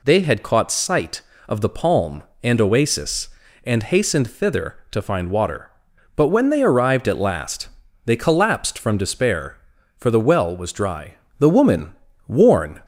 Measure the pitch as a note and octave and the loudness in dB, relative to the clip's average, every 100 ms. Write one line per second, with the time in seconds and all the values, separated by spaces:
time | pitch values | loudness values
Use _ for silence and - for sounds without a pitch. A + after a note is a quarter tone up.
0 | - F3+ E3 G#2+ - A2+ G2 - - F3 | 4 2 4 -2 0 0 0 -4 -2 -4
1 | E2 - _ _ - G#2+ A2 - E3 D#3 | -4 -14 _ _ -8 -4 -4 -2 0 0
2 | D#2+ D2 - _ B2 A#2 G2+ A#2+ D3 - | 0 -8 -16 _ -2 2 2 2 0 -4
3 | D2 - - - _ _ - A#2 G#2+ F#3 | -6 -8 -10 -16 _ _ -4 -4 0 0
4 | G3+ D#3 A#2+ - G3+ G#2 - - - G#2+ | 0 -2 -2 -4 -4 -2 -6 -14 -8 -8
5 | - F#2+ F2 G#2 G2 C#2+ - _ _ _ | -4 -4 -2 -2 -2 -4 -14 _ _ _
6 | _ - D3 G#3+ C4+ D4 B3 B2 B2+ C3 | _ -2 2 2 2 2 2 2 2 0
7 | G#2+ F2+ G2 E2+ B1+ - - - _ _ | 0 -2 -2 -4 -8 -12 -14 -18 _ _
8 | - A#2 - E3 A3 B2+ - - - G#2 | -2 0 2 2 2 0 -6 -6 -4 -2
9 | F#2+ - B2+ E2+ C#2 - _ _ _ _ | -4 -2 -2 -2 -8 -16 _ _ _ _
10 | B2 A2+ A2+ E3+ F2 F2+ F2+ - G2 D#2+ | 0 2 4 2 0 -6 -10 -6 -6 -6
11 | C#2+ - _ _ D3+ G#3 C4+ E2+ D#2 - | -14 -20 _ _ 4 6 4 2 -4 -18
12 | _ _ - B2 A#3 A2+ D2+ D2+ | _ _ -6 4 6 6 0 -10